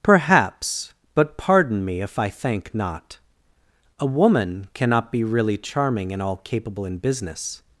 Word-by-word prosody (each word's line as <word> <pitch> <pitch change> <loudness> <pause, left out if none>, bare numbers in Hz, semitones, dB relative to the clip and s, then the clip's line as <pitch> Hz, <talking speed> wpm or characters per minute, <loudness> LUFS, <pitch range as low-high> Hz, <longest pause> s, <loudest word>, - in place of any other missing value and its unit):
"Perhaps 190 -3 +4 0.2
but 150 0 +2
pardon 155 - +4
me 90 -1 -4
if 100 0 -8
I 105 - 0
thank 100 - -5
not. 90 -7 -6 0.8
A 145 - -1
woman 120 - +2
cannot 115 -2 +1
be 120 -2 0
really 110 -2 +1
charming 115 -4 -2
and 95 0 -6
all 95 -1 -3
capable 100 -1 -6
in 90 -1 -7
business." 95 - -4
110 Hz, 145 wpm, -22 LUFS, 95-135 Hz, 0.8 s, Perhaps